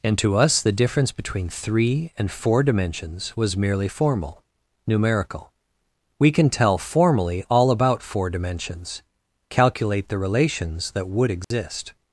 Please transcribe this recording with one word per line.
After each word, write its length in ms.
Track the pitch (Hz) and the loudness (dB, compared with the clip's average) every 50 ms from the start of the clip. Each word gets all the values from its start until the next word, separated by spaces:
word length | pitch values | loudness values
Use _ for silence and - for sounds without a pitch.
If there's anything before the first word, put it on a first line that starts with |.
| - | 0
And 140 | 110 107 | 0 0
to 180 | - - 107 98 | 2 2 2 4
us 280 | 104 131 160 - - | 4 4 2 2 2
the 100 | - 110 | 0 0
difference 400 | 101 101 120 123 - 147 135 - | 2 2 0 2 2 0 0 0
between 380 | - - - - - 98 90 85 | -4 -10 -10 -8 -6 -6 -6 -6
three 640 | - - - 104 110 113 117 120 131 151 165 165 _ | -8 -8 -4 0 2 2 2 2 0 -2 -4 -8 _
and 140 | - 104 95 | -4 -4 -4
four 320 | - - - 117 110 127 143 | -4 -2 0 2 2 4 4
dimensions 720 | 135 120 101 92 87 82 - - 80 82 92 - - - | 2 2 2 0 -2 -4 -8 -10 -12 -12 -10 -12 -10 -4
was 220 | 113 113 104 90 | -2 -2 -2 0
merely 320 | 98 101 98 101 98 98 | 0 0 0 0 0 -2
formal, 560 | 92 - - 151 147 135 101 78 69 - - _ _ _ _ _ _ _ _ _ | -4 -2 0 0 0 0 -2 -4 -6 -10 -16 _ _ _ _ _ _ _ _ _
numerical. 680 | - 110 107 107 113 113 104 - _ - - - _ _ _ _ _ _ _ _ _ _ _ _ _ _ _ | 0 2 2 2 2 2 0 -2 _ -10 -14 -14 _ _ _ _ _ _ _ _ _ _ _ _ _ _ _
We 140 | 143 151 | 4 4
can 180 | 147 - 160 135 | 6 6 4 4
tell 280 | - - 120 104 95 90 | 4 4 2 2 2 0
formally 680 | - - - 156 175 180 147 107 90 87 87 92 - _ | -2 -2 2 4 4 4 4 2 0 -2 -4 -4 -2 _
all 200 | 120 123 127 131 | 4 4 4 4
about 320 | 123 107 127 131 120 - | 4 2 2 0 0 -2
four 280 | - - - 104 92 90 | -6 -6 -4 -4 -2 -2
dimensions, 720 | 87 90 90 90 90 85 - - 95 85 87 - - - _ _ _ _ _ _ _ _ _ _ | -2 -4 -4 -4 -6 -6 -8 -10 -10 -12 -12 -14 -14 -16 _ _ _ _ _ _ _ _ _ _
calculate 600 | - - 127 127 - - 117 104 101 101 98 - | 2 4 4 4 2 0 -2 -2 -2 -2 -4 -4
the 100 | 107 98 | -4 -4
relations 760 | 95 95 101 123 151 156 - - 92 82 80 85 - - | -2 0 0 0 0 0 -2 -6 -6 -6 -6 -8 -10 -6
that 160 | _ 101 92 95 | _ -6 -6 -4
would 240 | 95 110 127 120 | 0 0 0 0
exist. 640 | 95 87 90 _ 120 117 92 80 - - - - _ _ _ _ | 0 -6 -6 _ -6 -6 -6 -6 -12 -12 -12 -14 _ _ _ _